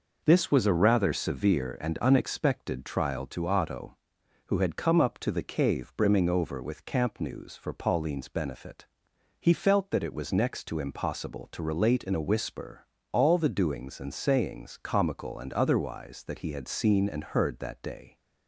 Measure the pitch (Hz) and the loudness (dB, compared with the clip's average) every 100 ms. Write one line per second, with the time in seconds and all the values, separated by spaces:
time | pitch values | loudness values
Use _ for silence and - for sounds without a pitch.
0 | _ _ - 180 - 139 101 85 104 117 | _ _ 4 6 6 4 4 6 6 6
1 | 95 71 - 67 101 78 64 - 80 82 | 2 0 -2 2 2 2 -2 -4 -4 0
2 | 123 135 - - 147 131 - 65 - - | 4 4 2 -2 -2 -2 -4 -6 -4 -2
3 | 73 65 67 - 85 98 78 65 - - | 0 -2 -6 -4 0 0 0 -6 -10 -16
4 | _ _ _ _ _ 90 92 - - 170 | _ _ _ _ _ 0 0 0 2 4
5 | 127 - - 85 - - 131 76 62 - | 4 0 -2 -2 -4 0 2 0 -4 0
6 | 104 101 87 90 80 67 65 78 - 127 | 4 4 4 2 0 -4 -8 -10 -4 -2
7 | 123 - 73 55 50 - 87 - 110 87 | -2 -2 -6 -6 -14 -10 -8 -4 0 0
8 | 78 69 - 90 71 64 - - - _ | -2 -6 -4 -4 -4 -8 -14 -18 -20 _
9 | _ _ _ _ - 165 196 202 190 107 | _ _ _ _ 2 2 4 2 2 -2
10 | 80 71 73 95 120 - - 80 69 - | -2 -6 -2 0 0 -4 -6 -4 -4 -4
11 | 82 - 71 64 - - 78 78 110 127 | -4 -4 -8 -10 -12 -6 -2 2 2 2
12 | - 90 78 107 - - 55 55 _ _ | 0 -2 0 -2 -2 -10 -12 -16 _ _
13 | _ 110 143 175 156 98 85 64 65 - | _ 0 2 2 0 0 0 -2 -8 -8
14 | 69 - - 135 78 57 58 - - 107 | -10 -4 0 0 0 -6 -14 -14 -2 0
15 | 85 - 62 55 131 - 131 120 69 53 | 0 -2 -8 -10 -6 -2 0 0 -2 -10
16 | - - - 71 80 73 64 - 107 98 | -14 -14 -10 -6 -6 -6 -8 0 4 4
17 | 101 73 - 131 80 62 60 57 - 55 | 2 -2 -4 -2 -2 -4 -10 -8 -10 -12
18 | 64 _ _ _ | -16 _ _ _